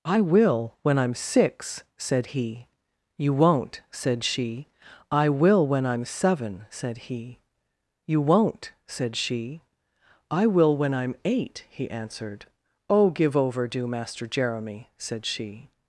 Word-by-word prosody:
"I 195 +8 +3
will 170 - +4
when 145 -2 +3
I'm 125 -2 +1
six," 120 - 0
said 125 -3 -1
he. 120 -3 -6 0.5
"You 145 -1 +1
won't," 165 +5 +3
said 120 -4 -2
she. 125 +3 -2 0.4
"I 150 +1 +4
will 165 +3 +5
when 135 -2 +1
I'm 120 -1 -2
seven," 115 - -2
said 120 -3 -7
he. 120 -1 -10 0.7
"You 155 -2 +1
won't," 180 +9 +3 0.2
said 120 -4 -5
she. 125 +7 -4 0.7
"I 210 +5 +2
will 165 -8 +5
when 145 -2 0
I'm 125 -1 -3
eight," 240 +3 -2
he 130 - -8
answered. 110 -2 -10 0.4
"Oh, 205 -1 +6
give 150 -3 +1
over, 130 -3 +1
do, 125 +1 -5
Master 120 0 -7
Jeremy," 115 -3 -4
said 115 -1 -8
she. 115 +5 -6
130 Hz, 140 wpm, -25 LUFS, 115-155 Hz, 0.7 s, Oh